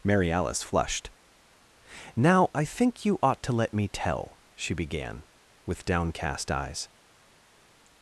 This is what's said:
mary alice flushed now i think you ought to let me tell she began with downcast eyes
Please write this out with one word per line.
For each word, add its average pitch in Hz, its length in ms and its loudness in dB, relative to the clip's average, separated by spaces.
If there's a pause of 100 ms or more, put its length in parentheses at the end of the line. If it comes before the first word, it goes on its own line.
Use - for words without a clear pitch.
mary 98 280 4
alice 82 320 0
flushed - 480 -2 (1040)
now 180 400 6
i 151 100 0
think - 400 0
you 208 160 2
ought 131 220 0
to - 80 -2
let 117 200 2
me 104 160 0
tell - 520 -4 (160)
she - 180 -6
began 73 520 -6 (420)
with - 180 -6
downcast 85 640 -2
eyes 67 400 -6 (1120)